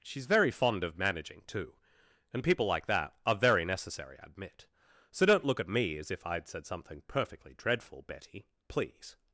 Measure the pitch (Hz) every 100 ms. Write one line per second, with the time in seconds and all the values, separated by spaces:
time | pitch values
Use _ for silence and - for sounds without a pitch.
0 | - 139 131 214 165 - 123 101 85 82
1 | 95 85 78 87 - 107 85 _ _ _
2 | _ _ _ 123 123 180 104 82 - 101
3 | 73 _ - 104 123 101 85 95 - -
4 | 69 67 73 85 98 - - _ _ _
5 | _ - 185 202 143 127 85 113 101 76
6 | 80 92 87 85 - 85 - 90 - 76
7 | - 139 120 - 78 78 113 120 - 67
8 | 71 71 - 98 - _ _ 143 101 _
9 | - - _